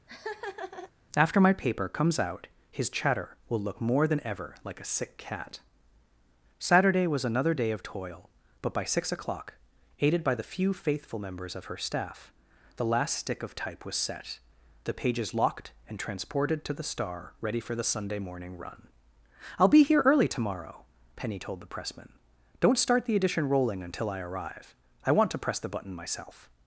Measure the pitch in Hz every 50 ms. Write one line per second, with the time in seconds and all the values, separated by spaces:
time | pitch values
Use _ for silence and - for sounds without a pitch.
0 | _ - - - - 440 415 - - 415 381 - 381 370 - - 349 - _ _
1 | _ _ - 147 156 156 - 202 190 190 190 185 - 131 107 - 95 92 - -
2 | 151 170 156 - 98 87 87 - - - _ _ _ _ - - 123 - - -
3 | - 147 127 104 90 - - _ _ - 120 107 101 101 92 - 113 117 123 139
4 | 156 151 156 147 - 117 101 - 85 - - - - 98 - - - - - -
5 | - - _ - - - 110 90 - - - - _ _ _ _ _ _ _ -
6 | _ _ _ _ _ _ _ _ _ _ _ _ - - 175 180 190 196 175 185
7 | 185 170 151 135 123 120 113 123 139 165 165 143 120 110 110 104 - - - 101
8 | 92 90 85 87 - - _ _ _ _ _ _ - 120 - 110 95 - - 180
9 | - - 180 - - - 98 78 - - - _ - _ _ _ _ _ - -
10 | 147 147 165 170 156 143 123 113 107 - - - 185 196 190 - - 156 147 147
11 | - - - 104 101 95 92 90 92 90 - 95 - - 90 - - - - 135
12 | 101 87 - - - - _ _ _ _ _ _ _ - _ - 120 113 113 120
13 | 143 147 - - - - 117 - - 104 - - - 95 87 - - 98 - -
14 | - - 92 73 - - - - _ - _ _ _ - - - _ - 107 -
15 | - 127 117 120 110 - - 113 117 143 - - - - - - - - 110 98
16 | - - 101 95 - - - 139 143 139 160 151 - - 143 - 147 - - -
17 | 110 92 90 87 - - - _ - 107 110 117 - - 120 113 113 - - 113
18 | 101 98 104 104 98 92 90 90 90 90 92 87 - - - - - - _ _
19 | _ _ _ _ _ _ _ - - - - - 175 196 233 302 294 285 302 302
20 | - 262 294 294 190 135 - - 113 104 95 90 78 - - - - _ _ _
21 | - - - - - 117 104 92 - - 98 90 92 - - 90 90 - - -
22 | - - - - _ _ _ _ _ _ _ - - 196 262 - - - 240 247
23 | 240 - 214 196 190 180 - 170 151 135 139 135 131 117 101 92 90 87 - -
24 | 117 104 98 95 90 87 92 92 87 78 - - - - - _ _ _ _ _
25 | - 131 147 196 220 - - 139 - - 107 - - 98 - 90 - 98 92 85
26 | 87 - - - - - - - - - _ _ _